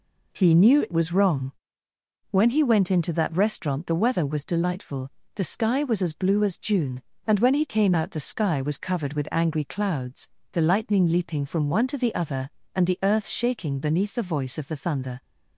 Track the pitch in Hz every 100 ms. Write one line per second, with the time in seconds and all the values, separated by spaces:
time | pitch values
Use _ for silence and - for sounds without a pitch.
0 | _ _ _ - 180 165 214 285 - 165
1 | 165 175 196 139 131 _ _ _ _ _
2 | _ _ _ 190 233 269 269 214 185 180
3 | 170 160 156 165 214 - 151 139 170 165
4 | 233 226 143 151 - 170 175 180 - 135
5 | 131 - - - - - 220 262 277 220
6 | 180 - 185 202 208 - - 202 139 127
7 | _ - - 208 247 285 311 220 202 170
8 | 160 156 - - 208 143 135 143 - 180
9 | 143 147 147 165 165 156 147 - 202 147
10 | 127 - - - - 170 160 202 - 202
11 | 170 175 - 147 143 160 147 175 254 262
12 | 240 185 165 135 135 - - - 180 180
13 | 196 214 - - 240 247 151 139 151 160
14 | 202 - 180 151 131 - 139 147 175 143
15 | 131 123 _ _ _